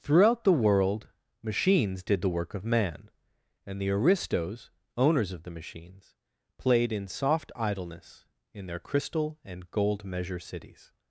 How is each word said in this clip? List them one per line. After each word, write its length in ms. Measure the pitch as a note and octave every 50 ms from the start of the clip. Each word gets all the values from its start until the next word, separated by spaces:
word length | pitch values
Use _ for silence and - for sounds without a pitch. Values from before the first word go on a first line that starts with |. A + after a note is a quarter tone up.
| _
Throughout 420 | - D3 E3+ G3 A3+ A#3+ A3+ _
the 60 | G3+
world, 580 | F3 C3+ A2 G#2 G2+ G2 F#2+ F#2+ G2+ A2 - - _ _ _ _ _ _ -
machines 580 | A2 G#2 - - F#3 G3 E3+ A2+ G2 F#2+ F#2
did 220 | - - G#2 F2+ F2+
the 40 |
work 280 | F#2+ F2 E2+ F2 - -
of 100 | F#2+ F#2+
man, 460 | A2+ A#2 A2+ G#2+ F2+ D3+ - A2 - _ _ _ _ _ _ _ _ _ _ _
and 120 | G2 G2 G2
the 120 | G2 G2
aristos, 800 | G2 G2 A2+ E3 G3 F#3 - - G2+ F2+ E2 F2 A2 A#2+ - _ _ _ _ _ _
owners 340 | A#2+ B2+ D3 D#3+ C#3 G#2 E2+
of 120 | F#2 E2 E2
the 80 | F2+
machines, 640 | E2+ E2 D#2+ - - E2 E2+ F2 F#2+ F#2+ _ _ _ _ _ _ _ _ _ _ _
played 340 | - - C3 B2 A#2+ A#2+ A#2
in 160 | A2 G2+ G2
soft 440 | F#2 - - C3+ C3+ D#3 D#3+ - - -
idleness 720 | B2+ A2+ G#2 G2+ F#2+ F2+ E2+ E2 E2 - - - - _ _ _ _ _ _
in 140 | _ G#2 F#2+
their 140 | F2+ F2 F2
crystal 580 | _ - - C#3+ - - - D#3+ D3+ D3+ D#3 _ _
and 240 | G2+ F2+ F#2 F2+ _
gold 340 | - G#2 G2+ G#2 G#2 G2 -
measure 360 | F#2+ F#2 F2+ F2+ F2 F#2 F2
cities. 520 | - - - E2+ - - - _ - _ _ _ _ _